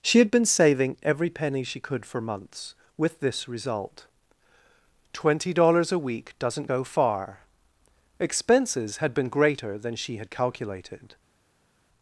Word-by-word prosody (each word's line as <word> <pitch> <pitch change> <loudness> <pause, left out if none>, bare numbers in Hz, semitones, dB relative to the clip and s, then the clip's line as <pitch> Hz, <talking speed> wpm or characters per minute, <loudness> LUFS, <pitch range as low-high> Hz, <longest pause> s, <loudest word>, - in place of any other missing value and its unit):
She 235 - +6
had 240 -3 +8
been 240 -2 +5
saving 140 -8 +5
every 150 +3 +1
penny 145 -5 -3
she 125 - -7
could 130 -4 -7
for 125 - -6
months, 105 -4 -9 0.2
with 165 +1 -1
this 135 -5 -3
result. 120 -3 -7 1.1
Twenty 155 +4 0
dollars 170 0 +5
a 185 - +1
week 125 -7 -7
doesn't 140 +3 -4
go 130 -1 -1
far. 95 -5 -1 0.8
Expenses 180 - +2
had 155 -5 -2
been 140 -3 0
greater 135 -8 +1
than 115 +2 -7
she 115 +1 -6
had 110 - -13
calculated. 105 -7 -6
135 Hz, 140 wpm, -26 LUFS, 115-160 Hz, 1.1 s, had